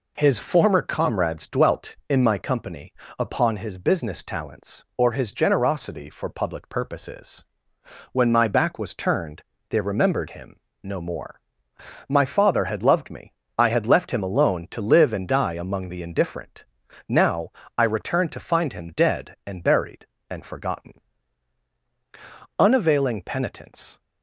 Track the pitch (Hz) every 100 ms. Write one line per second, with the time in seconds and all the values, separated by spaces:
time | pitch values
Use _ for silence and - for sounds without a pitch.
0 | _ - 147 123 - 175 202 190 - -
1 | 160 104 82 82 - 127 143 - - -
2 | _ 135 120 101 - 123 107 78 - -
3 | - - 120 - 117 107 107 92 101 180
4 | 113 87 - 92 73 80 - - _ -
5 | 123 117 113 - 165 175 123 151 - 76
6 | 73 - 90 - 98 76 _ 123 127 82
7 | - 50 - - _ _ _ _ - -
8 | - 127 120 117 113 131 170 - 101 -
9 | 185 127 78 76 _ _ _ 110 98 101
10 | 190 123 78 - 58 - _ _ 98 98
11 | 85 82 - - _ _ _ - - -
12 | - 143 135 - 202 120 90 101 117 160
13 | - 67 - _ _ - 117 117 107 160
14 | - 117 95 110 139 90 85 - 104 160
15 | 143 104 92 135 98 85 90 98 92 90
16 | 85 87 165 - - - - _ _ -
17 | - 127 180 85 85 - - - 117 107
18 | - 170 175 - - 165 151 101 85 85
19 | 160 78 67 - - 92 - 139 82 -
20 | - _ _ 87 - 78 92 90 - -
21 | _ _ _ _ _ _ _ _ _ _
22 | _ - - - - - 190 254 165 147
23 | 135 107 - 131 123 - - - - -
24 | _ _